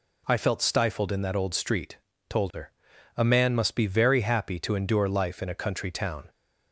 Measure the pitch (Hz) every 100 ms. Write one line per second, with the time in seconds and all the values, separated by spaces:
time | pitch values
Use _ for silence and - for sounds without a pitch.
0 | _ _ - 120 135 117 - 131 117 -
1 | 98 98 95 98 95 - - 104 78 -
2 | _ _ _ 113 95 82 76 _ _ -
3 | _ - 117 123 127 120 110 - 104 98
4 | 120 135 104 117 - 90 - 101 98 107
5 | 98 98 92 - 92 85 104 95 95 -
6 | 95 76 78 _ _ _ _